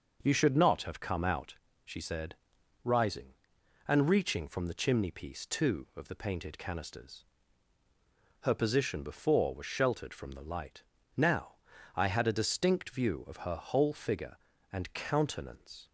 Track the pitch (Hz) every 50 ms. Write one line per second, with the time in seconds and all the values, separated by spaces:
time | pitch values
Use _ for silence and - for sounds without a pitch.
0 | _ _ _ _ - 135 139 - - 147 131 151 175 160 92 - - - 82 -
1 | - - 95 85 85 90 87 69 71 - - _ _ _ _ _ _ - - 90
2 | 85 - 85 80 80 80 - _ _ _ _ _ _ _ _ _ _ 120 123 120
3 | 113 104 - 65 60 - - _ _ _ _ _ _ _ _ _ _ - 143 143
4 | 139 151 196 208 180 - - 95 76 - - 95 87 85 82 - - 135 127 117
5 | 101 87 - - - 69 65 - - _ - - 160 135 98 69 64 _ _ 73
6 | 67 - - _ - 104 92 85 - 80 76 - - - 87 82 73 - - 58
7 | 62 67 - - _ _ _ _ _ _ _ _ _ _ _ _ _ _ _ _
8 | _ _ _ _ _ _ _ _ - 131 113 - 117 107 110 139 131 - - 80
9 | 69 73 - - - 156 156 123 82 69 67 67 73 - - - 135 127 113 -
10 | - - - - - 67 67 67 71 78 85 87 76 - _ - _ _ _ _
11 | _ _ _ - 143 - 156 87 - - - _ _ _ - - - - - 90
12 | 95 98 95 117 113 113 104 110 107 - - - - 185 185 175 - - - -
13 | 127 110 82 65 60 - 85 - - 90 85 82 - - - 135 147 147 147 -
14 | - - 107 - - 62 - _ _ _ _ _ _ _ - 95 90 - _ -
15 | - - 147 147 156 139 - - 69 64 58 - _ - - - - _